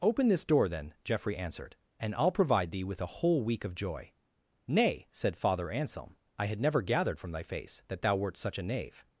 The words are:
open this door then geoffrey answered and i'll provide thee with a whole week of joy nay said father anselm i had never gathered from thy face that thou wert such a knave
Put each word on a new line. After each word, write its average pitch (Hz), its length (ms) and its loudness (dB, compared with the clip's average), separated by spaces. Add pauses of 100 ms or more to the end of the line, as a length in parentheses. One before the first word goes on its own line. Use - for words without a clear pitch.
open 233 260 4
this 185 140 4
door 135 240 6
then 78 360 -6
geoffrey 107 340 -2
answered 87 380 -6 (240)
and 107 160 -2
i'll 156 160 2
provide 113 400 2
thee 95 120 -4
with 92 180 -4
a - 180 -6
whole 170 240 2
week 110 200 0
of 90 120 -6
joy 85 380 -6 (520)
nay 160 460 2
said - 260 0
father 90 320 0
anselm 113 460 -4 (240)
i 104 80 -2
had 104 120 -4
never 143 220 2
gathered 110 380 0
from 87 140 -8
thy 82 100 -6
face - 440 -8
that 92 140 -6
thou 104 140 4
wert 98 200 -2
such - 220 -4
a 92 60 -6
knave 98 420 -6 (140)